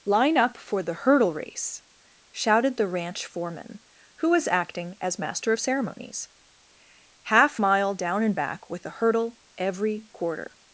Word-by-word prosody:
"Line 240 +10 +4
up 245 0 +4
for 200 -2 -3
the 170 - -4
hurdle 270 +11 +4
race!" - - -6 0.5
shouted 235 +4 +3
the 220 -3 +2
ranch 180 0 -5
foreman, 175 +6 -9 0.4
who 325 - +1
was 345 -2 +4
acting 175 +1 -2
as 185 -1 -2
master 225 - -1
of 225 - +2
ceremonies. 265 +3 -3 0.9
"Half 285 -5 +6
mile 195 0 +3
down 185 +3 -1
and 215 -3 +2
back - - -5
with 170 0 -9
a - - -8
hurdle 230 +1 0 0.2
every 215 +4 -3
quarter!" 170 -2 -6
205 Hz, 150 wpm, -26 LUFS, 180-230 Hz, 0.9 s, Half